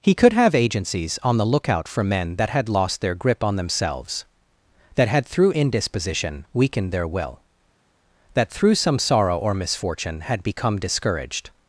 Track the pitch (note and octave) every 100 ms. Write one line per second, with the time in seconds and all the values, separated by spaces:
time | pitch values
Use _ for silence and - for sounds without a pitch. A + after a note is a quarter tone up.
0 | - F#3+ A#3+ A3 A#3 D3 A#2 G#2 F#2 F#2
1 | E2 - B2 A#2+ G#2+ C#3+ - F2 - -
2 | G2 G2 E2+ F2 A2 C#3+ A2+ G2 F#2 -
3 | G2 F2+ B2+ A#2 G#2+ G2 F2 - F2 C2
4 | - - - _ _ _ _ _ _ -
5 | A#2+ D3 - - F#3+ D#3 C#3 A2+ - G2+
6 | E2+ D#2+ D#2 D2 - A#2+ C3+ - F#2 F2+
7 | E2+ F2+ C#2+ - _ _ _ _ _ _
8 | _ _ _ - A#2 - G3+ A3 F3 C3+
9 | - A#2+ F#2+ F2 G#2+ F#2+ F2 - F#2 D#2+
10 | F2 D#2+ D#2 - G#2 - A#2 G2+ F#2 -
11 | A2+ E2 B1 - - _